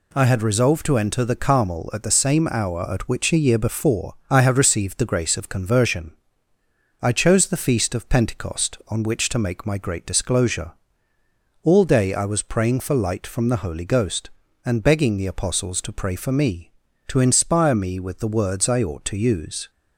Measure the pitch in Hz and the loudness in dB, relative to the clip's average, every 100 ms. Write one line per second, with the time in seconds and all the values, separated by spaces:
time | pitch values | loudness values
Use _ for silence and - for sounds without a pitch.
0 | _ 139 127 123 110 101 127 160 - 127 | _ 2 2 4 2 2 4 2 2 0
1 | 104 - 120 120 - 135 98 82 - 101 | 0 -2 -2 0 2 2 2 -4 -8 -8
2 | 110 - 135 151 160 117 98 85 95 92 | -2 0 2 2 2 0 -2 -4 -4 -6
3 | - 123 - 165 143 113 113 - 160 101 | -4 -2 0 2 4 2 0 0 0 0
4 | - - _ 135 131 123 139 110 95 - | -4 -14 _ 4 4 4 2 2 -4 -4
5 | 107 95 80 - - 98 92 123 117 90 | -2 -2 -2 -4 -4 -8 0 2 2 -2
6 | 82 _ _ _ _ _ _ _ _ _ | -8 _ _ _ _ _ _ _ _ _
7 | 123 - 170 190 - 175 - 117 - 117 | -2 2 4 4 2 -2 0 0 0 -4
8 | - 131 110 - - - - - - 110 | 2 2 2 -4 -10 -6 -8 -8 -8 -4
9 | 110 117 - 123 98 - 107 101 95 82 | -2 -2 -2 -2 -2 -4 -6 -6 -6 -8
10 | - 90 - 123 120 - 80 _ _ _ | -4 -4 2 2 2 -2 -8 _ _ _
11 | _ _ _ _ _ _ 156 196 190 135 | _ _ _ _ _ _ 4 4 6 4
12 | 95 98 101 104 - - 113 127 - 143 | 2 -2 -4 -4 -4 0 0 0 0 -2
13 | 90 95 - - 117 123 95 82 87 127 | 0 -4 -8 -4 -2 -2 -4 -6 0 0
14 | 92 - - - _ _ 123 117 139 156 | 0 -6 -10 -20 _ _ -4 0 2 2
15 | 135 101 95 - 95 - 95 90 - - | 2 0 -4 -4 -4 -4 -6 -8 -8 -6
16 | 98 92 - 135 143 85 - _ _ _ | -6 -4 -2 0 0 -2 -12 _ _ _
17 | - 131 127 120 - 170 160 113 92 92 | -4 2 4 2 2 2 2 2 -2 -4
18 | 92 87 113 110 98 95 - 123 92 69 | -6 -6 -4 -2 -2 -2 -2 0 -2 -6
19 | - 98 120 92 78 - - _ _ | -8 -2 0 0 -4 -12 -14 _ _